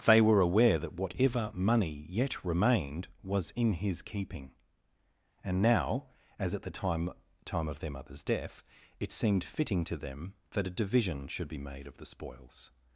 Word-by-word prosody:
They 110 0 +10
were 110 -2 +7
aware 105 +7 +6
that 90 - -7
whatever 110 +5 +1
money 90 -7 +1
yet 125 +8 -1
remained 90 - +2 0.2
was 95 -2 -1
in 115 -2 +2
his 95 0 -2
keeping; 85 -10 -7 0.9
and 90 +1 0
now, 120 +4 +3 0.3
as - - -1
at - - -7
the - - -6
time 85 -1 -1 0.3
time 80 -1 -2
of 75 +1 -7
their 80 - -4
mother's 70 -1 -9
death, - - -3 0.4
it - - -4
seemed 100 -5 +3
fitting 100 - -1
to - - -4
them 70 +8 -9 0.2
that 100 -2 -1
a 90 - -6
division 95 - +1
should - - -4
be 70 -2 -8
made 70 0 -10
of 70 - -15
the - - -6
spoils. 65 -1 -10
95 Hz, 170 wpm, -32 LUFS, 80-110 Hz, 0.9 s, They